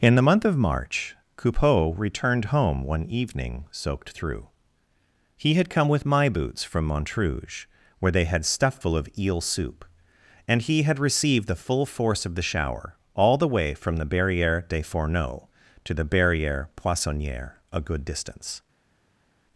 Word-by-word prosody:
In 120 Hz, 0 st, +8 dB
the 125 Hz, -, +7 dB
month 195 Hz, +11 st, +6 dB
of 200 Hz, -8 st, +4 dB
March 115 Hz, -6 st, -1 dB, 0.2 s
Coupeau 120 Hz, -, +3 dB
returned 110 Hz, +4 st, 0 dB
home 120 Hz, -, +2 dB
one 80 Hz, +4 st, -3 dB
evening 70 Hz, -, -5 dB
soaked -, -, -7 dB
through. -, -, -7 dB, 0.9 s
He 150 Hz, -, +3 dB
had 180 Hz, +1 st, +3 dB
come 150 Hz, -2 st, +3 dB
with 145 Hz, -1 st, +2 dB
My 145 Hz, 0 st, +5 dB
Boots 75 Hz, -, -3 dB
from 80 Hz, -2 st, -2 dB
Montrouge, 75 Hz, -1 st, -4 dB, 0.3 s
where 95 Hz, -1 st, +2 dB
they 90 Hz, -2 st, +3 dB
had 85 Hz, -1 st, -1 dB
stuffed 135 Hz, -, +2 dB
full 85 Hz, -9 st, -1 dB
of 75 Hz, -4 st, -3 dB
eel 95 Hz, -4 st, -1 dB
soup, 85 Hz, -, -3 dB, 0.6 s
and 115 Hz, +1 st, +4 dB
he 155 Hz, +5 st, +2 dB
had 155 Hz, -1 st, +2 dB
received 140 Hz, -5 st, +3 dB
the 90 Hz, -3 st, -3 dB
full 130 Hz, +2 st, 0 dB
force 115 Hz, -5 st, -1 dB
of 85 Hz, -4 st, -7 dB
the 90 Hz, -, -3 dB
shower 85 Hz, -, -3 dB, 0.2 s
all 125 Hz, -, +6 dB
the 165 Hz, +3 st, +2 dB
way 90 Hz, -, 0 dB
from 85 Hz, +2 st, -4 dB
the 80 Hz, -, -3 dB
Barriere 85 Hz, -1 st, +1 dB
des 80 Hz, -3 st, -2 dB
Fourneaux 80 Hz, -4 st, -3 dB, 0.3 s
to -, -, -4 dB
the 80 Hz, -, -2 dB
Barriere 80 Hz, -4 st, +2 dB
Poissonniere, 75 Hz, -7 st, -3 dB
a 85 Hz, -, -4 dB
good 75 Hz, -3 st, -6 dB
distance. -, -, -7 dB
90 Hz, 165 wpm, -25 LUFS, 80-130 Hz, 0.9 s, In